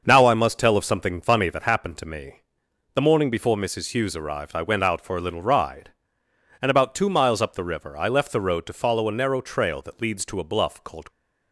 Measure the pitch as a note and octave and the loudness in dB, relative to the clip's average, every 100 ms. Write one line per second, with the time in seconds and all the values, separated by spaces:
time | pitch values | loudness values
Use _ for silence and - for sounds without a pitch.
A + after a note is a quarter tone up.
0 | - C3 B2 A2+ A2+ - A#2 G#2 - G2+ | 8 8 8 6 2 4 4 4 2 -2
1 | G2 F2+ - A#2 F2 - - A2+ E2+ D#2 | -2 -2 2 2 2 -2 -2 -2 -2 -12
2 | D#2+ D#2 C#2 - _ _ _ _ _ - | -12 -12 -14 -20 _ _ _ _ _ 0
3 | D3 D#3+ C#3+ A2 B2 G#2 F#2+ - E2 B2 | 2 2 2 0 0 0 -2 -6 -6 -4
4 | G#2 D#2+ D2+ D2 D2+ E2 E2+ G#2 F#2 E2 | -4 -4 -8 -8 -8 -6 -2 0 0 0
5 | - F2+ F2 E2+ G2 C3+ D2 C#2 - _ | -4 -6 -6 -6 0 0 0 -8 -20 _
6 | _ _ _ _ _ _ C3 C3+ C3 - | _ _ _ _ _ _ 2 2 2 0
7 | G3 F3 C3 G#2+ A2 - F2 D#2+ - D2 | 0 2 2 2 -2 -4 -6 -8 -8 -4
8 | F#2+ C3+ - A#2+ F#2+ E2+ - - B2 A2+ | 0 0 0 -2 0 -2 -4 -4 -2 0
9 | A2 G#2+ C3+ C3 - - G2 C#2+ - - | -2 -2 -4 -4 -6 -2 -2 -4 -10 -6
10 | A#2 G#2 - G2 D#2+ G#2 E2+ - - D#2+ | -6 -6 -8 -8 -4 -2 -2 -4 -18 -18
11 | - _ _ _ _ | -20 _ _ _ _